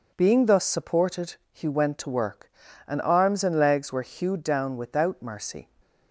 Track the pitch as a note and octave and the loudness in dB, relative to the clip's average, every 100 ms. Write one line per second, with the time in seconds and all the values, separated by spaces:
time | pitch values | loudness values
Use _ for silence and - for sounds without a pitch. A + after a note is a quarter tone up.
0 | _ - F#3 B3 A3+ F#3+ - - - E3 | _ 0 4 4 6 4 2 -6 0 0
1 | F#3 F3 E3+ - _ _ D#3+ C#3+ D3 D3 | 0 -2 -10 -12 _ _ -4 0 0 -2
2 | D3 B2 G#2 - - _ - - - D3 | -6 -2 -2 -6 -20 _ -20 -20 -8 -4
3 | - F3 F#3+ G3+ F#3+ D#3+ D3 C#3+ C#3 C3 | 0 2 2 0 0 2 2 2 -2 -6
4 | B2 - F3+ F#3+ D3+ C#3+ C3+ B2 A#2+ D3 | -8 -6 -4 -2 -2 -2 -2 -6 -4 -2
5 | F3 F#3 A#2+ G#2 - - - _ _ _ | -2 -2 -12 -10 -12 -14 -18 _ _ _
6 | _ | _